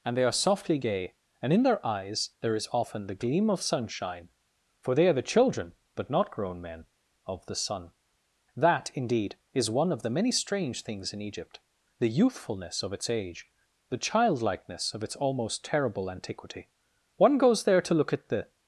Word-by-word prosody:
And 120 +1 -3
they 125 - +4
are 125 - +4
softly 190 - +2
gay. 100 -8 -3 0.3
And 155 - 0
in 220 +7 +6
their 245 -6 +3
eyes 100 0 -2
there 110 -1 0
is 110 - -4
often 115 -4 -3
the 100 - -7
gleam 145 - +1
of 190 -2 0
sunshine, 90 - -3 0.5
for 130 - -1
they 165 +3 +7
are 175 - +7
the 125 - -1
children 125 - +2 0.2
but - - -7
not - - +1
grown 90 -2 -6
men 80 -2 -13 0.4
of - - -9
the - - -8
sun. 85 -1 -3 0.7
That, 170 +2 +3
indeed, 120 -7 -2 0.2
is 120 -4 +2
one 155 +8 +2
of 150 - -5
the 115 - -3
many 220 - +1
strange 200 - -1
things 100 -5 -7
in 105 0 -9
Egypt 105 -1 -11 0.4
the 120 - +3
youthfulness 115 - 0
of 100 - -6
its 100 - -4
age, 100 -8 -5 0.4
the - - -4
childlikeness 190 - 0
of - - -9
its - - -5
almost 130 -6 -2
terrible 115 - -1
antiquity. 90 - -12 0.5
One 280 - +7
goes 245 -6 +5
there 190 -5 +6
to 175 0 0
look 145 -3 +2
at - - -3
the - - -2
120 Hz, 185 wpm, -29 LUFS, -, 0.7 s, they